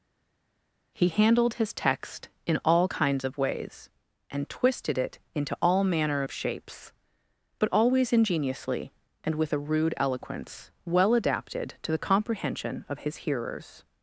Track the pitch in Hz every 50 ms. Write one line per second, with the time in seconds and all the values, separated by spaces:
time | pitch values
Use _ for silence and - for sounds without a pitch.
0 | _ _ _ _ _ _ _ _ _ _ _ _ _ _ _ _ _ _ _ -
1 | 180 180 - 208 214 220 233 233 240 240 - - 226 - - - - 139 135 -
2 | - - - - - - _ _ _ - 160 - - 165 170 170 180 180 - -
3 | 160 139 139 135 - 131 135 - 135 131 - - - - - - - _ _ _
4 | _ _ _ _ _ _ - 143 139 _ - - - 254 254 - - - 131 131
5 | 127 - - - _ _ _ 147 143 - - - - 175 185 196 196 190 170 160
6 | 156 151 147 143 139 135 - - - 123 110 - _ - - - - - _ _
7 | _ _ _ _ _ _ _ _ _ _ _ _ 214 208 - 214 226 247 254 262
8 | 262 - 240 226 226 208 180 160 143 131 131 - - - 127 78 - 147 _ _
9 | _ _ _ _ - 160 156 151 160 151 - 147 143 147 156 156 160 160 - -
10 | 139 135 127 123 - - - 76 65 - - - - - _ _ _ 170 170 180
11 | 185 208 240 240 202 151 127 101 - - - 87 - - - _ - - 160 156
12 | - - 196 208 208 - 226 - - 135 - - - 113 - - 180 - 147 -
13 | - 151 156 - - 156 143 120 117 - - 73 - - - - _ _ _ _